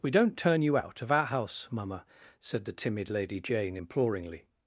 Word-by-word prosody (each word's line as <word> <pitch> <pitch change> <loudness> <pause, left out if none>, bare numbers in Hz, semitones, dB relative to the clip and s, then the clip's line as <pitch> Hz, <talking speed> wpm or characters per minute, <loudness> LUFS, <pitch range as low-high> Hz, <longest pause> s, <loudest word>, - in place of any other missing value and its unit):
"We 140 - 0
don't 220 +1 +6
turn 165 -3 +4
you 150 -2 +5
out 130 - -2
of 125 - -4
our 150 +1 +6
house, 130 -7 -3
Mamma," 95 -5 -6 0.3
said - - -5
the - - -5
timid 105 -1 -3
Lady 100 -2 -2
Jane 100 -6 -1
imploringly. 90 - -2
110 Hz, 195 wpm, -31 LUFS, 95-145 Hz, 0.3 s, don't